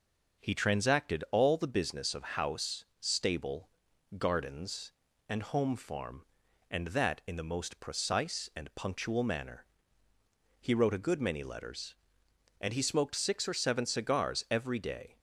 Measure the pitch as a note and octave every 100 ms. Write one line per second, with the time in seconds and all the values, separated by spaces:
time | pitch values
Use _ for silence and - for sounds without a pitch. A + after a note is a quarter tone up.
0 | _ _ _ _ - G2 G#2+ G2+ A2+ C#3+
1 | - E2 - G#2+ C3+ D#3+ D#3 A2+ E2 C#2+
2 | - C#2+ - - D2 D2+ - - - _
3 | - - G#2 F2 C2+ C#2+ - _ _ _
4 | _ G2 F2+ F2 C#2 C#2 F#2+ - - _
5 | _ _ - G#2+ G#2 C#3+ C3+ A#2+ - C#2+
6 | B1 C2 - _ _ _ _ F2+ E2+ A#2
7 | A2 D2+ - E2+ D#2+ F2 - - - -
8 | - F#2+ D#3+ - - - C#2+ - G2 F#2
9 | - A2+ B2 D#2 B1+ B1 _ _ _ _
10 | _ _ _ _ _ _ - A#2 A2 G2
11 | B2+ E3+ A2 D2+ C2+ A#1 A#1+ - - -
12 | _ _ _ _ _ _ G#2 B2+ C3 D#3
13 | C#3+ - - G3 - F3 - B2 A#2+ -
14 | A2+ C#3 C#2+ - - A#2 B2+ A#2+ D#2 B1
15 | A1+ _